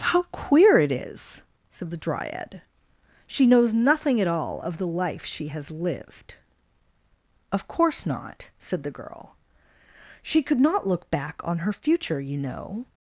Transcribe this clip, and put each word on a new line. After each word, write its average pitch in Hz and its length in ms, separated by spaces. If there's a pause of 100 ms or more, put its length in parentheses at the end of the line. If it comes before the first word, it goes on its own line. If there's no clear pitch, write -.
"How 359 220
queer 320 560
it 147 120
is!" - 520 (280)
said - 180
the 170 80
dryad. - 640 (680)
"She - 180
knows 240 280
nothing 247 460
at 196 80
all 139 340
of 170 160
the 185 100
life 170 380
she - 260
has 147 200
lived." - 640 (1160)
"Of - 160
course - 380
not," - 440 (100)
said 165 240
the 147 80
girl, - 440 (880)
"she - 180
could 262 180
not 320 280
look - 240
back 147 320
on 170 160
her 190 140
future, 285 460
you 139 180
know." 143 480 (220)